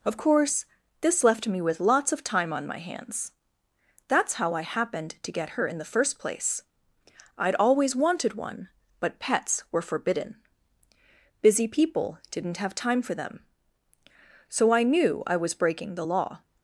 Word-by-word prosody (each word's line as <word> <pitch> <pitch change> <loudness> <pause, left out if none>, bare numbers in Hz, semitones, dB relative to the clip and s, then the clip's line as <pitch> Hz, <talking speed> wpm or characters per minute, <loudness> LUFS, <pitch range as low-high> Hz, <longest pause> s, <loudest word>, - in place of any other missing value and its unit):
Of - - -2
course, 300 -1 +3 0.4
this 335 -1 +3
left 225 0 +5
me 185 -4 -2
with 165 -1 -1
lots 275 - +4
of 310 - -3
time 175 -5 0
on 145 -1 -5
my - - -8
hands. 225 +6 -7 0.8
That's 395 0 +3
how 170 0 -1
I 165 - -2
happened 165 -3 -4
to - - -7
get 160 -3 -5
her - - -1
in 165 - -8
the 155 - -9
first 275 - +1
place. - - -2 0.7
I'd 185 +2 +1
always 265 +4 +4
wanted 330 +6 +2
one, - - -10 0.3
but - - -3
pets - - 0
were - - 0
forbidden. - - -3 1.0
Busy 215 +2 +6
people 320 - 0
didn't 175 -1 -6
have 195 0 -4
time 245 0 +1
for 250 - -6
them. - - -9 1.1
So 225 -1 +4
I 230 0 +5
knew 295 +8 +3
I 175 - +1
was 170 -1 -1
breaking 175 +5 -2
the 170 -2 -5
Law. 180 +2 -2
225 Hz, 165 wpm, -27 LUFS, 175-275 Hz, 1.1 s, Busy